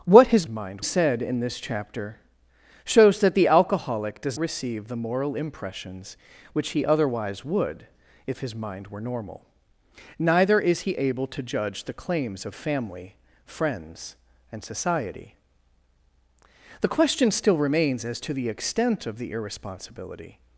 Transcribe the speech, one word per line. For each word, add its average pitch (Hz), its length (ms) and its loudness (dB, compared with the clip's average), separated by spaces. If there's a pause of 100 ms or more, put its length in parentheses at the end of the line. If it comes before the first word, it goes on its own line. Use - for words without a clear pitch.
What 226 220 12
has 190 220 4
mind 101 340 -8
said 143 400 2
in 123 200 -2
this 120 180 -4
chapter 107 600 -8 (640)
shows 214 340 8
that 190 160 4
the 185 140 6
alcoholic 139 720 2
does 131 180 -4
receive 120 520 -6
the 120 80 -6
moral 123 380 -4
impressions 95 800 -10 (380)
which 151 180 -2
he 147 140 0
otherwise 120 580 0
would 135 440 -4 (400)
if 123 140 -6
his 117 140 -8
mind 98 340 -10
were 104 120 -10
normal; 117 460 -8 (720)
neither 180 420 4
is 170 200 2
he 190 160 -2
able 131 320 -2
to - 120 -8
judge 107 440 -4
the - 100 -8
claims 127 500 -4
of 101 100 -8
family, 101 640 -6 (300)
friends, 87 680 -6 (380)
and 110 100 -10
society. 107 760 -6 (1500)
The - 120 -2
question 269 360 4
still 190 260 2
remains 143 480 0
as 117 160 -6
to 147 140 -6
the 123 160 -4
extent - 560 -2
of 107 100 -8
the 117 140 -8
irresponsibility. 95 1080 -10 (180)